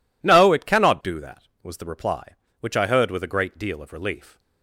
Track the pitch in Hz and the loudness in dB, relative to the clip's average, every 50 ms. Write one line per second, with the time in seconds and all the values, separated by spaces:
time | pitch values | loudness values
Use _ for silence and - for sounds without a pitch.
0 | _ _ _ _ - 190 180 170 190 202 165 143 - - - 220 208 160 110 - | _ _ _ _ 4 6 6 8 8 6 4 0 0 -2 0 2 4 2 2 0
1 | - 95 85 78 73 65 - _ _ _ _ _ _ 85 87 - 87 82 80 _ | -4 -8 -8 -8 -12 -16 -20 _ _ _ _ _ _ -16 -14 -12 -12 -12 -12 _
2 | - 104 85 64 - - _ _ _ _ _ _ - 113 - 117 101 95 123 131 | -4 -4 -4 -4 -8 -20 _ _ _ _ _ _ -12 -6 -2 -2 0 2 2 0
3 | 117 98 92 90 92 85 95 98 95 92 _ 82 107 101 82 73 73 - - 78 | 0 0 -2 -8 -8 -4 -4 -4 -4 -4 _ -10 -8 -8 -8 -10 -12 -16 -14 -10
4 | 90 101 82 - - - _ _ _ _ _ _ | -8 -8 -10 -10 -16 -20 _ _ _ _ _ _